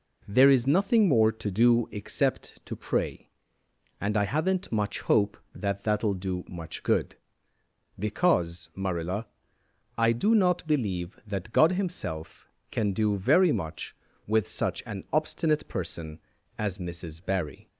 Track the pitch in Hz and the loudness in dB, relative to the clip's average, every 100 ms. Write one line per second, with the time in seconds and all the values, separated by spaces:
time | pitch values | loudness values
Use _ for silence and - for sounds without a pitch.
0 | _ _ - 107 139 131 123 165 - 233 | _ _ -2 4 6 6 4 0 2 2
1 | 202 120 110 110 104 95 120 117 - 104 | 4 4 2 2 -4 2 4 4 0 -8
2 | - - 139 - - - - 117 - 117 | -8 0 0 0 -20 -20 -10 -10 -2 0
3 | 82 - _ _ _ _ _ _ _ _ | 0 -8 _ _ _ _ _ _ _ _
4 | 101 104 98 139 170 190 - 107 104 - | -2 0 0 0 0 -2 -2 -2 -2 -6
5 | - 127 101 - _ 95 101 101 110 107 | 2 2 2 -6 _ -6 -4 -2 -2 0
6 | 107 95 92 90 - 87 82 - - 101 | 0 0 -2 -4 -4 -8 -8 -6 0 0
7 | 71 - _ _ _ _ _ _ _ - | 0 -16 _ _ _ _ _ _ _ -6
8 | 104 - 180 113 85 87 - - 95 87 | -6 0 2 2 0 -8 -10 -6 -2 -2
9 | 85 98 - _ _ _ _ _ _ - | -2 -4 -6 _ _ _ _ _ _ 0
10 | 117 117 208 226 185 175 156 147 104 92 | 0 2 2 4 2 0 0 0 0 -2
11 | 87 - 104 98 - - 160 180 190 - | -4 -10 -6 -6 0 2 4 2 -2 -2
12 | - 80 80 - _ _ _ - 107 98 | -4 -6 -10 -18 _ _ _ -2 0 2
13 | 107 101 98 165 185 113 80 - - _ | 0 0 2 2 2 0 -4 -8 -14 _
14 | _ _ - 110 - - 101 - - 101 | _ _ 0 0 0 -2 -2 -2 -8 -8
15 | - 156 - - 160 151 - 98 85 - | -2 -2 -2 -4 0 0 -2 -6 -4 -6
16 | 80 76 _ _ _ - 107 90 87 85 | -8 -10 _ _ _ -4 -4 -2 -6 -4
17 | 85 78 - 95 76 - - | -6 -6 -2 -2 -2 -8 -20